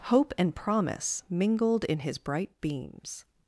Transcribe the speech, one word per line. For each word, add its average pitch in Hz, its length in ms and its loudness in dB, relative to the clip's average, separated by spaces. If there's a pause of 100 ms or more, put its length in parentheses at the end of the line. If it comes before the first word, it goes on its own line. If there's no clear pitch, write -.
Hope 277 320 4
and 180 180 2
promise - 720 -2
mingled 220 560 2
in 156 140 0
his 135 200 -4
bright 151 340 -4 (100)
beams. - 640 -8 (220)